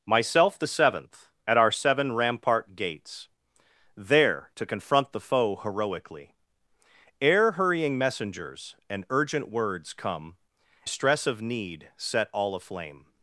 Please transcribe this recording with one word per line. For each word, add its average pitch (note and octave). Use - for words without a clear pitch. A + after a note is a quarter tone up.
Myself A#2
the D#3
seventh, A#2+
at A2+
our A2+
seven C3+
rampart A#2
gates, F2
There G#2
to -
confront C3
the G#2+
foe A2+
heroically. F#2+
Ere G3+
hurrying E3
messengers G2
and G2
urgent C#3
words G2+
Come, E2
stress -
of A2
need G#2
set -
all G2+
aflame. D#2